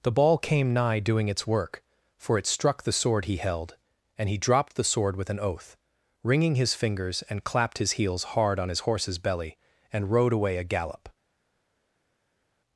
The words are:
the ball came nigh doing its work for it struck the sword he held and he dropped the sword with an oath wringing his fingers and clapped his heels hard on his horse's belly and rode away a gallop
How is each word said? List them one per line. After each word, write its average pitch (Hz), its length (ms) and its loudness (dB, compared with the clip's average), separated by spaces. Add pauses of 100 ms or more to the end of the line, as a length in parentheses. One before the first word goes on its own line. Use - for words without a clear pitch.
the 123 80 2
ball 147 280 6
came 135 340 2
nigh 117 260 2
doing 107 280 2
its 101 180 -4
work 110 380 -2 (340)
for 117 200 0
it 98 100 -2
struck - 360 0
the 113 80 0
sword 107 340 0
he 101 120 -2
held 82 380 -4 (420)
and 107 120 -2
he 104 80 -2
dropped 127 380 0
the 117 80 -2
sword 98 320 0
with 95 140 -4
an 101 100 -4
oath 98 380 -6 (460)
wringing 151 320 2
his 127 180 2
fingers 95 560 -4
and 104 140 -6
clapped 117 340 -2
his 104 160 0
heels 92 300 -2
hard 101 360 0
on 92 100 -2
his 87 120 -4
horse's 98 380 -4
belly 85 380 -4 (360)
and 101 180 -2
rode 120 220 4
away 101 240 0
a 90 60 -4
gallop 87 460 -4 (1700)